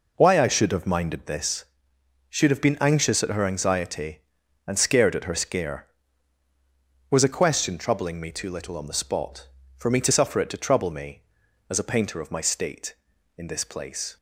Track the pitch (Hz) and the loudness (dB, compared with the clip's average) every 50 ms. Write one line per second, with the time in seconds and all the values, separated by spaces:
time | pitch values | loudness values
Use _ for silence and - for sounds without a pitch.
0 | _ _ _ - 151 180 196 165 131 110 - - 110 90 101 90 - 98 90 85 | _ _ _ 6 6 6 8 6 4 4 4 2 2 2 2 -2 0 0 0 0
1 | 85 82 73 69 - - 76 73 - - - - - _ _ _ _ _ _ _ | 0 -2 -6 -8 -6 -8 -6 -4 -4 -6 -6 -6 -10 _ _ _ _ _ _ _
2 | _ _ _ _ _ _ - - 160 147 139 - - 143 147 - 143 143 151 147 | _ _ _ _ _ _ 0 2 4 4 4 4 2 2 2 4 2 4 4 4
3 | - - 110 - - - 104 107 101 95 95 92 - 98 92 90 87 - - - | 2 2 2 0 0 -2 0 0 0 0 0 0 0 2 2 2 0 -4 -6 -8
4 | 76 78 76 _ _ _ _ _ _ _ _ _ _ - 98 - - - - 123 | -8 -8 -10 _ _ _ _ _ _ _ _ _ _ -6 -2 -2 0 4 4 6
5 | 113 92 80 73 69 85 85 - - - - 92 82 73 71 67 - _ _ _ | 6 4 4 0 -4 -4 -4 -4 -4 -4 -4 -6 -4 -6 -8 -10 -14 _ _ _
6 | _ _ _ _ _ _ _ _ _ _ _ _ _ _ _ _ _ _ _ _ | _ _ _ _ _ _ _ _ _ _ _ _ _ _ _ _ _ _ _ _
7 | _ _ 139 135 139 131 - - 185 165 143 - - - 90 80 - - 113 95 | _ _ 4 4 4 4 4 2 2 2 4 0 -2 -4 -6 -6 -2 -2 -2 0
8 | 92 85 85 85 82 82 82 - - 95 87 87 - - 87 78 73 73 78 - | -2 -6 -6 -6 -10 -8 -8 -8 -8 -6 -8 -8 -8 -8 -10 -10 -8 -6 -6 -6
9 | - - 107 85 - - - - - - _ - - - - - - 120 123 127 | -4 -2 -4 -4 -4 -6 -12 -20 -20 -20 _ -20 -20 -20 -20 -4 -2 0 0 2
10 | - - - - 139 - - 104 87 - - - - - 139 117 104 90 78 71 | 2 2 4 4 2 2 0 -2 -2 -2 -6 -10 0 0 2 2 2 -4 -6 -6
11 | 71 71 69 - _ _ _ _ _ _ _ _ _ _ 92 104 101 - - 117 | -10 -12 -14 -18 _ _ _ _ _ _ _ _ _ _ -4 -4 -4 0 0 -2
12 | 104 - - 80 78 - 85 80 80 - - - - 76 - - - - - _ | -2 -2 -6 -10 -8 -6 -8 -4 -4 -4 -4 -2 -6 -8 -8 -12 -14 -16 -16 _
13 | _ _ _ _ _ _ _ - 85 82 80 - - _ - - 69 67 67 - | _ _ _ _ _ _ _ -14 -10 -8 -8 -8 -8 _ -10 -12 -12 -10 -10 -10
14 | - - - _ | -10 -10 -12 _